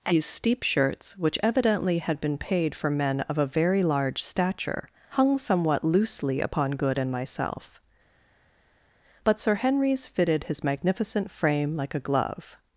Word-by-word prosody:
These 160 -3 +4
steep 240 +2 +1
shirts, 135 +6 0
which 160 -4 +1
evidently 215 -7 +2
had 160 -3 -3
been 150 -1 -2
paid 165 -2 -1
for 155 - -3
men 140 -2 0
of 150 +2 -5
a 145 - +3
very 170 +8 +2
large 140 -5 +1
stature, 185 0 -2 0.2
hung 275 0 +4
somewhat 175 - +2
loosely 160 -6 +1
upon 140 -2 -1
Good 135 -1 -1
and 130 -1 -1
myself, 125 +1 -5 1.4
but 215 -1 +4
Sir 215 -2 +2
Henry's 265 +2 +1
fitted 165 -4 +1
his 150 -1 -4
magnificent 190 +9 -1
frame 150 -1 0
like 140 0 -5
a - - 0
glove. 135 -1 -3
160 Hz, 150 wpm, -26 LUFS, 140-205 Hz, 1.4 s, These